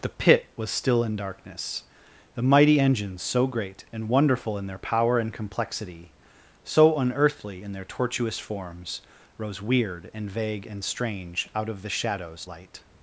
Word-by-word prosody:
The -, -, -3 dB
pit -, -, +5 dB
was 110 Hz, -3 st, -4 dB
still 120 Hz, -3 st, +2 dB
in 110 Hz, -2 st, -3 dB
darkness; 95 Hz, -2 st, -7 dB, 0.5 s
the -, -, -6 dB
mighty 145 Hz, +3 st, +7 dB
engines, 105 Hz, -9 st, +1 dB
so 125 Hz, +6 st, +2 dB
great 110 Hz, -7 st, -5 dB
and 110 Hz, -1 st, -6 dB
wonderful 130 Hz, -5 st, +3 dB
in 100 Hz, -, -6 dB
their 95 Hz, -1 st, -9 dB
power 115 Hz, +4 st, +2 dB
and 110 Hz, -1 st, -2 dB
complexity, 105 Hz, -6 st, -6 dB, 0.5 s
so 155 Hz, 0 st, +6 dB
unearthly 125 Hz, -7 st, 0 dB
in 100 Hz, -1 st, -9 dB
their 95 Hz, 0 st, -8 dB
tortuous 120 Hz, 0 st, -2 dB
forms, 90 Hz, -4 st, -8 dB, 0.4 s
rose 105 Hz, -3 st, -7 dB
weird 105 Hz, -7 st, 0 dB
and 105 Hz, -2 st, -7 dB
vague 110 Hz, -2 st, -4 dB
and 100 Hz, -2 st, -8 dB
strange 95 Hz, -7 st, -3 dB
out 110 Hz, 0 st, -3 dB
of 100 Hz, -4 st, -7 dB
the 105 Hz, -, -8 dB
shadows 90 Hz, -6 st, -3 dB
light. 90 Hz, 0 st, -14 dB
110 Hz, 160 wpm, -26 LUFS, 95-120 Hz, 0.5 s, mighty